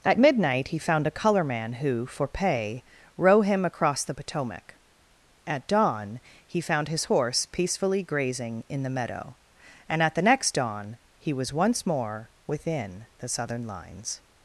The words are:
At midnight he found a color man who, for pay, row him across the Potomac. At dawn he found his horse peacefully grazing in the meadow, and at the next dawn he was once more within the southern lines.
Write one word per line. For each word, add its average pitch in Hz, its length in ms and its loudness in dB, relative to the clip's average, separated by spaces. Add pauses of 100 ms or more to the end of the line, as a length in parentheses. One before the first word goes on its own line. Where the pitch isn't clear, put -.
At 190 160 4
midnight 196 520 4
he 160 80 -4
found 156 280 2
a 156 60 2
color 208 320 2
man 117 300 -4
who, 123 320 -2
for - 220 -4
pay, 127 560 -2 (340)
row 190 240 6
him 190 240 2
across 151 380 0
the 151 100 -6
Potomac. 131 640 -8 (720)
At 147 220 -6
dawn 120 520 0 (260)
he - 160 -2
found 151 260 0
his 156 180 -4
horse 135 460 2
peacefully 190 520 0
grazing 127 680 -4
in 139 140 -4
the 131 60 -4
meadow, 120 460 -6 (540)
and 160 120 0
at 160 140 2
the 170 80 0
next 254 320 4
dawn 110 420 -2 (220)
he - 140 -4
was 131 220 -4
once 202 320 0
more 120 440 -4 (160)
within 120 600 -6 (140)
the 123 80 -10
southern 120 380 -6
lines. 90 540 -10 (240)